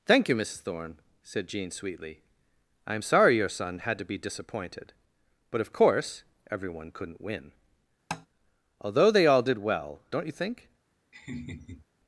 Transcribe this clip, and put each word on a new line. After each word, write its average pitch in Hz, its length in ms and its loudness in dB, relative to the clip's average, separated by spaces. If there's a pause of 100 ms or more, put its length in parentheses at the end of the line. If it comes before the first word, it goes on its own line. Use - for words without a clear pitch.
Thank 247 200 6
you, 135 80 4
Missus 107 240 -4
Thorne," 82 400 -8 (220)
said 95 260 -6
Jean 95 220 -6
sweetly," 82 540 -12 (640)
I 107 80 -4
am 104 80 -6
sorry 170 340 6
your 101 120 0
son 90 280 -6
had 104 220 -4
to 98 60 -8
be 98 120 -6
disappointed, - 760 -10 (580)
but 117 80 -2
of 107 140 -4
course 151 500 4 (260)
everyone 85 440 -8
couldn't 85 280 -12
win, 82 300 -10 (1300)
although 127 300 4
they 202 160 6
all 131 160 8
did 120 160 0
well, 82 440 -4 (100)
don't 165 140 -4
you 156 60 -8
think 202 380 -8 (1400)